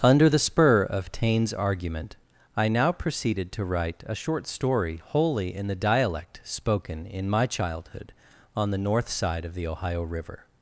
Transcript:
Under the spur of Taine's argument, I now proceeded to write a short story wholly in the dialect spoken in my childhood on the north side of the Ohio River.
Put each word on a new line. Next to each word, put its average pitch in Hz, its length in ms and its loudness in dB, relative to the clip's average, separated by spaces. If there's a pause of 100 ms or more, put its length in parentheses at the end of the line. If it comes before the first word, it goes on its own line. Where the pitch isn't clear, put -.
Under 143 280 8
the 147 100 4
spur 131 440 6
of 95 280 -4
Taine's 113 420 0
argument, 87 640 -4 (400)
I 110 140 2
now 123 240 2
proceeded 98 580 -4
to 101 140 -4
write 85 420 -2
a - 80 -4
short - 320 -4
story 95 600 -2
wholly 139 460 0
in 98 140 -6
the 101 80 -2
dialect 101 720 0
spoken 87 600 -4
in 95 240 -6
my 110 180 2
childhood - 640 -6 (420)
on 104 140 2
the 98 80 0
north 104 320 0
side 82 340 -2
of 85 100 -8
the 87 120 -4
Ohio 85 360 -2
River. 82 460 -8 (140)